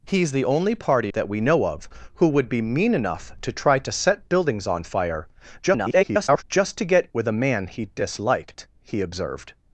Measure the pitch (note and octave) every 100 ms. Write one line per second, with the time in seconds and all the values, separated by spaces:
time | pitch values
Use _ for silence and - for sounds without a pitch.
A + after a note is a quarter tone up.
0 | - F#3+ E3 C3+ B2 D3 G3 A#3 - C3
1 | G#2 A2 G2 G#2+ A#2 D#3+ F#2 D2+ - -
2 | - - E3 C#3+ A#2 A#2+ A2 C3+ A3+ G3
3 | G2 D#2+ - - - - D3 C3+ B2 -
4 | - G#3 - F3+ D#3+ G#2+ G2 F2 E2 G2+
5 | F2 D#2 D#2 - - - - F#3+ - F3+
6 | F#3+ G#3 F#3+ C#3+ - F#3 G3 - F#3 F3+
7 | - A#2 A2+ G#2+ C3+ A2+ F#2 - G#2+ -
8 | G2+ - G#2+ G#2 - - - _ - G#2+
9 | F2+ E2+ D#2 C#2 - - _